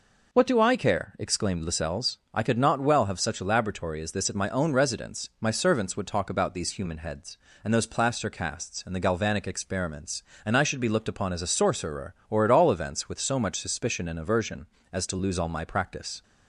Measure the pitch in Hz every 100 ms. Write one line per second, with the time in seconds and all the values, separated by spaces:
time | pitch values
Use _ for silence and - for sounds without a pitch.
0 | _ _ _ 247 254 240 226 262 127 82
1 | - - 107 - 104 87 80 - 80 92
2 | 127 - _ - 113 117 143 139 139 147
3 | 101 90 - - 92 113 110 - 82 78
4 | 80 98 98 98 98 127 156 131 139 110
5 | 55 104 - _ 113 110 180 143 95 -
6 | 95 104 95 95 87 92 85 - 90 78
7 | 82 71 - - _ - 107 113 107 -
8 | 117 - 104 - 80 76 - - - 92
9 | 92 87 104 104 95 - - 95 87 73
10 | 76 - _ - 107 123 147 139 117 110
11 | - - 95 87 90 - 208 131 87 73
12 | 69 - _ 107 107 131 175 87 73 73
13 | - 90 - 135 98 - - - 120 -
14 | 85 82 80 113 104 76 - _ _ 95
15 | - 95 95 90 82 80 80 101 90 -
16 | - - _ _